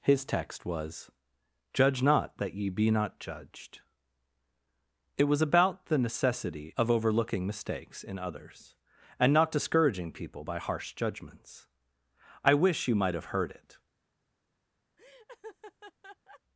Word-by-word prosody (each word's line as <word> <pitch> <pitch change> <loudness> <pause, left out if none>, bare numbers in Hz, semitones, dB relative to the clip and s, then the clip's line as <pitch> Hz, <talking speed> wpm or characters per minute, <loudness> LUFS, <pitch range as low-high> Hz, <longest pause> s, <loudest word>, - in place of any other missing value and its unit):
His 140 -1 +4
text - - -5
was: 80 -2 -6 0.6
'Judge 135 -1 +4
not 145 +3 +3
that 100 - -4
ye 100 -1 -3
be 105 +4 +1
not 105 -2 0
judged.' - - -13 1.3
It 145 - +4
was 145 +1 +3
about 180 +4 +3
the 155 -4 +2
necessity 115 - -2
of 115 0 +1
overlooking 115 -4 +1
mistakes 105 +2 -7
in 95 - -8
others, 90 -5 -11 0.4
and 125 +2 +6
not 160 +2 +5
discouraging 145 - +2
people - - -11
by - - -5
harsh - - -6
judgments. - - -8 0.8
I 140 - +8
wish 170 -1 +2
you 120 - +3
might 95 -3 +1
have 85 - -6
heard - - -1
it. - - -24
115 Hz, 125 wpm, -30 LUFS, 95-145 Hz, 1.3 s, I